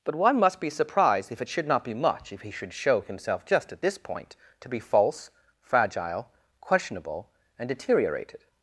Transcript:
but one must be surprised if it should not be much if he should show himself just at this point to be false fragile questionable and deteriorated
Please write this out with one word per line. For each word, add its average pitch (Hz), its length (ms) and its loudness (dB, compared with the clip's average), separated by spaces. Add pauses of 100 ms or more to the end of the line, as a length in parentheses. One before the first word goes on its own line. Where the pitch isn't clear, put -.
but 147 120 -4
one 233 240 4
must 185 200 2
be 160 100 -6
surprised 139 640 2
if 117 100 -8
it 123 80 -6
should 160 180 -4
not 135 160 2
be 120 100 -8
much 127 400 -2
if 98 80 -16
he 107 100 -14
should 98 220 -12
show 123 280 2
himself 95 440 -6
just - 260 0
at 98 120 -10
this 196 160 0
point - 400 -12 (240)
to - 80 -16
be 123 100 -4
false 113 520 2 (300)
fragile 98 680 0 (320)
questionable 87 680 -4 (280)
and 120 100 -8
deteriorated 127 760 -2 (220)